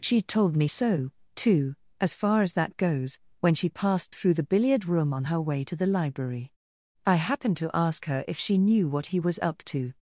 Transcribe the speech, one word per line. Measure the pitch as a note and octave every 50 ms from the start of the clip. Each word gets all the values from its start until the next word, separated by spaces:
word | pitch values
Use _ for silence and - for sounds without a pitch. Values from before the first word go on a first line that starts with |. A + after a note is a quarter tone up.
She'd | - - A#3+ A3+ F#3
told | - - A3 G#3 F3 D3+
me | D3+ D3+
so, | D3 - - B3 A#3 G3 D3+ C3 C3+ _ _ - _ _
too, | - - A#3+ G3 D3 C#3 C3+ C#3+ _ _ _ _ _
as | - F3+ -
far | - - G3+ G#3+ A3
as | G3+ F3 -
that | F3 D#3+ - _
goes, | - F#3+ F3 D#3 C3+ C3 C3 - - - - - _
when | - F3 E3
she | - - E3+
passed | _ - - G3 F#3+ F3+ - - -
through | - - F#3 E3+
the | D#3+ D3
billiard | - F#3 G3+ A#3 C4 C4+ B3+ F#3+
room | E3+ F3 E3 D3+ D3
on | C3+ C3+ C3+
her | D3 E3 E3
way | D#3+ D#3 C#3+ C#3 C3+
to | - E3+
the | D#3 F#3
library. | G3 G3 F#3 D#3+ C#3+ C3+ - C3 B2+ B2 A#2+ B2+ - _ _ _ _ _ _ _ _ _ _ _
I | G3 F#3
happened | E3 D#3+ F#3+ B3 - - A#3 F3
to | - E3 D#3+ -
ask | E3 E3+ E3 D#3+ - -
her | D#3 C#3 C3 -
if | - D#3+
she | - - - G3+
knew | F#3+ F#3+ G#3 A3+ A3 F3+
what | D3 C#3 C#3+ D3
he | - F#3 F3+
was | D#3+ F3+ E3+ -
up | F3+ E3+ D#3+ - -
to." | - - C#3 B2+ B2 - _ _ _